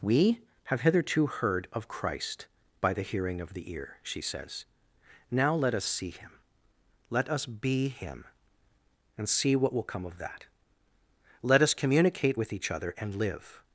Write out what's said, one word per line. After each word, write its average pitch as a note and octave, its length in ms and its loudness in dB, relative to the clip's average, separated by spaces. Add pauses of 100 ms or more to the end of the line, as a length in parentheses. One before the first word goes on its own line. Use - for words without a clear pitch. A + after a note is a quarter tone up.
"We D#3 400 4 (220)
have B2+ 180 -2
hitherto D#3+ 460 2
heard F#2+ 440 -2
of A2 160 -6
Christ - 600 -8 (340)
by F#2+ 120 2
the F#2+ 100 -2
hearing F#2 380 -2
of E2+ 120 -8
the F2+ 200 -10
ear," C#2 280 -10
she - 200 -8
says; - 440 -10 (640)
"now C#3 280 2
let C3 180 2
us G2 100 -2
see - 260 -4
him, - 280 -20 (720)
let B2+ 180 0
us D3+ 180 -2
be C3 420 -2
him, C#2+ 360 -10 (920)
and G#2+ 120 -4
see C3+ 280 2
what B2+ 160 2
will A#2+ 100 0
come F#2 220 -8
of F2 140 -10
that. - 280 -12 (960)
Let C3+ 200 8
us C#3+ 120 4
communicate C#3+ 640 4
with A2+ 160 -2
each - 180 -6
other F2 280 -4
and G#2 180 -4
live." G2 460 -4 (140)